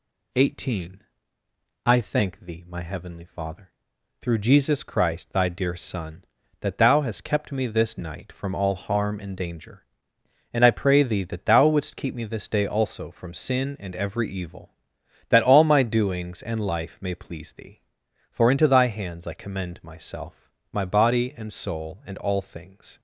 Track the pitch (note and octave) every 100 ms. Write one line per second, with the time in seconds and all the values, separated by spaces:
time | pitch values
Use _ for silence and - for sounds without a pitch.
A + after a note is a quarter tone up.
0 | _ _ _ B2+ C#3 - - G#2 F2 F#2+
1 | _ _ _ _ _ _ _ _ - B2
2 | - B2+ G2 - F2 E2+ F2 F2 E2+ F#2
3 | F2 E2+ E2 - D#2+ E2 G2 _ _ _
4 | _ _ - A2+ G#2 C#3+ C#3 D3 - A2
5 | F2 E2 - F#2+ F#2 F2 F2+ F2+ - F2
6 | D#2+ E2 _ _ _ _ G#2 - A#2 D3
7 | C#3 - - D3+ - C3+ B2+ A2 A2+ -
8 | E2 D2+ - - G2 F2+ G2 F#2+ - G#2
9 | G#2 G#2 G2+ F#2 F2 E2 - - _ _
10 | _ _ _ _ _ A#2 A#2+ - C#3 C#3+
11 | C3 G#2 F2+ F#2 - A#2 D#3 D3+ - -
12 | C3+ B2 A2 A2 - G#2 G2+ G#2+ A2 -
13 | - - F2 E2+ - B2+ C3+ C#3 G2 F2+
14 | G2+ A#2 A2+ F#2+ E2+ F2 F#2+ _ _ _
15 | _ _ _ A#2 B2+ C#3 D#3+ D3 A#2+ A2+
16 | G2+ F2+ F2 - - A2+ G2+ E2+ D#2+ -
17 | F#2 F2+ - D#2+ D#2+ - - - _ _
18 | _ _ _ - A#2 C3+ D3+ C3 B2 G#2+
19 | F#2 E2+ E2+ - G2+ F#2+ F2+ E2+ E2 D#2+
20 | - D#2+ D#2 _ _ _ _ G#2 F#2+ G#2
21 | A#2 B2 B2 - A2 - G2+ D#2+ D#2+ G2
22 | - G2 G2+ G2 - F2+ E2+ G2 - -